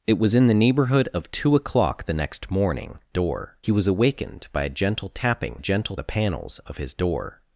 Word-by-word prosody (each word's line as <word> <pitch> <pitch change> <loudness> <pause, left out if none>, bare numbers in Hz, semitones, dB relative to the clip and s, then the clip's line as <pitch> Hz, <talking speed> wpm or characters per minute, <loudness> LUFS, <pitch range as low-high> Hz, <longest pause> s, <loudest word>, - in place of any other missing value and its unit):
It 110 - +4
was 110 0 +3
in 125 +1 +7
the 110 - +5
neighborhood 130 +3 +4
of - - -5
two 145 -1 +3
o'clock 145 - +1
the - - -2
next 75 -2 -3
morning 95 0 -2
door 90 -2 -4
he 110 - +1
was 105 -2 +2
awakened 120 +8 0
by 70 -1 -2
a - - -2
gentle 95 +8 -2
tapping 120 -2 -2
gentle 100 0 -2
the - - -6
panels 105 -4 -2
of - - -12
his - - -6
door. 90 -1 -4
105 Hz, 200 wpm, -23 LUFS, 95-120 Hz, -, in